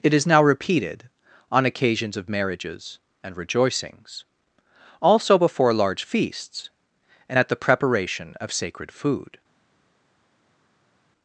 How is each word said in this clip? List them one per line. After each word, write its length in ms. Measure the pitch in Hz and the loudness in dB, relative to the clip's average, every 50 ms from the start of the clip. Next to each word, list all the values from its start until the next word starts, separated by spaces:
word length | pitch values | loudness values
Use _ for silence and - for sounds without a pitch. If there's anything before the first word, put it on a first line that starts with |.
| - | 4
It 120 | 151 151 | 4 2
is 100 | 147 139 | 2 2
now 160 | 175 160 151 | 4 4 6
repeated 680 | 151 143 135 - - - 185 143 101 80 - - - - _ _ _ _ _ _ _ _ | 6 4 2 0 -2 -2 -2 -2 -2 -4 -10 -12 -16 -20 _ _ _ _ _ _ _ _
on 140 | 113 127 131 | 0 0 0
occasions 520 | 123 - - 135 120 113 - 117 104 101 | 0 -2 0 -2 0 0 -2 -6 -6 -8
of 120 | 107 92 98 | -10 -8 -6
marriages 680 | 104 101 98 95 90 87 - 85 82 98 - - - _ _ _ _ _ - | -4 -4 -2 -4 -4 -6 -8 -12 -12 -12 -16 -20 -20 _ _ _ _ _ -16
and 140 | 95 90 | -14 -12
rejoicings, 880 | 90 85 - - 120 127 131 123 - - - - _ _ - - - - _ _ _ _ _ _ _ _ _ _ _ - - - _ | -12 -10 -4 0 0 0 0 -2 -6 -10 -10 -18 _ _ -20 -20 -20 -20 _ _ _ _ _ _ _ _ _ _ _ -20 -20 -12 _
also 380 | - 170 208 226 - - 202 | 4 4 4 4 4 4 4
before 380 | 180 175 165 - - 131 120 113 | 4 4 2 2 2 2 2 4
large 300 | 107 101 98 92 - - | 2 2 0 -2 -6 -8
feasts, 680 | - - 226 143 92 - - - - - - - - _ _ _ _ _ _ _ _ _ _ _ - | -4 0 0 0 0 -4 -12 -16 -14 -16 -16 -18 -18 _ _ _ _ _ _ _ _ _ _ _ -2
and 100 | 131 | 0
at 120 | 127 123 - | 0 0 0
the 80 | 120 | -2
preparation 800 | - - - 127 - 139 131 120 101 92 87 - - 85 80 - - | -4 2 2 2 2 2 0 0 0 -2 -4 -8 -10 -12 -16 -14 -14
of 120 | 110 107 | -12 -8
sacred 400 | - - 107 87 - - 80 76 | -8 -6 -8 -8 -10 -12 -16 -16
food. 460 | - - - 143 131 92 - - - _ _ _ _ _ _ _ _ _ _ _ _ _ _ _ _ _ _ _ _ _ _ _ _ _ _ _ _ _ _ _ _ _ _ _ _ _ | -14 -6 -4 -4 -4 -4 -6 -14 -20 _ _ _ _ _ _ _ _ _ _ _ _ _ _ _ _ _ _ _ _ _ _ _ _ _ _ _ _ _ _ _ _ _ _ _ _ _